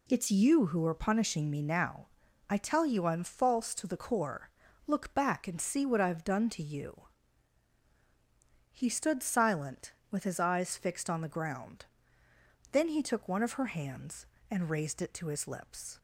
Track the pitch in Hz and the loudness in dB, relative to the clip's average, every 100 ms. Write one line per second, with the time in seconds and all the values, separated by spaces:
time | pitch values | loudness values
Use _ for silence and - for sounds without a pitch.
0 | - 247 - 196 240 330 185 165 160 156 | 0 0 4 6 8 8 6 2 0 0
1 | - 220 208 160 151 147 147 165 156 - | 2 2 2 0 -2 -2 0 0 0 -4
2 | - _ _ _ - 202 - 311 320 214 | -18 _ _ _ -4 -2 2 2 4 2
3 | 170 165 175 - 254 233 - - 180 175 | 2 0 -6 0 2 2 -2 -8 -6 -8
4 | - 220 147 117 - _ - _ - 294 | -2 -2 -2 -6 -14 _ -20 _ -2 0
5 | - - 277 175 - 165 - 277 277 220 | 0 0 2 0 -4 -6 -2 0 2 4
6 | 185 165 202 196 226 - 151 143 - - | 2 0 0 0 0 -2 -6 -6 -8 -12
7 | - _ _ _ _ _ _ _ _ _ | -20 _ _ _ _ _ _ _ _ _
8 | _ _ _ _ _ _ _ - 240 - | _ _ _ _ _ _ _ -4 -2 0
9 | 311 277 - 254 226 175 139 - - _ | 0 0 0 4 4 2 -4 -10 -18 _
10 | _ 196 196 175 175 180 180 - 185 180 | _ -4 -2 0 2 2 0 -2 -4 -4
11 | - 165 160 165 160 127 113 - - _ | -4 -4 -4 -4 -4 -6 -10 -18 -20 _
12 | _ _ _ _ _ _ - 269 330 302 | _ _ _ _ _ _ 0 2 2 0
13 | 262 220 - 185 233 - 240 170 139 127 | 0 -4 -2 -2 -2 -2 -4 -4 -6 -8
14 | 143 - - _ - 202 165 156 156 - | -12 -14 -18 _ -6 -4 0 -2 -2 -4
15 | 175 - 165 147 - 127 - - - - | -6 -6 -6 -6 -6 -10 -12 -14 -14 -14